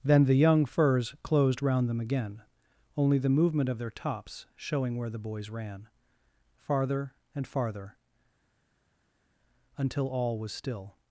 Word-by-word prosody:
Then 145 0 +7
the 135 0 +5
young 155 +2 +6
firs 130 -4 +2
closed 140 -4 +2
round 130 -3 +2
them 115 0 -2
again, 115 -3 -4 0.6
only 140 -1 +4
the 135 +1 0
movement 150 -1 +3
of 125 - -3
their 115 -1 -6
tops - - -8
showing 130 -5 -3
where 120 -1 -5
the 115 - -8
boys 110 -1 -8
ran, 110 -2 -9 0.7
farther 135 - -2 0.2
and 140 -2 -4
farther, 105 -7 -5 1.8
until 135 0 -2
all 125 -3 -2
was 110 -2 -7
still. 100 -7 -8
130 Hz, 140 wpm, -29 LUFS, 115-140 Hz, 1.8 s, Then